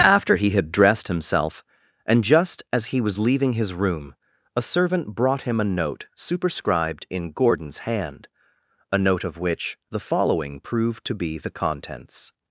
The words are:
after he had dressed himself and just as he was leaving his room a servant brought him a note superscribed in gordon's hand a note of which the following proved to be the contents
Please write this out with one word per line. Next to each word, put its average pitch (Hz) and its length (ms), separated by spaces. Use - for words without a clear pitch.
after 98 320
he 101 140
had 90 220
dressed 101 360
himself 82 560
and 117 180
just 156 400
as 101 140
he 131 120
was 104 200
leaving 127 340
his 107 200
room 85 420
a - 60
servant 175 540
brought 131 280
him 117 160
a 110 40
note 87 520
superscribed 87 920
in 85 220
gordon's 80 480
hand 87 480
a 101 60
note 95 260
of 80 140
which 85 400
the 107 100
following 87 600
proved 117 460
to 117 100
be 82 220
the 98 120
contents 73 840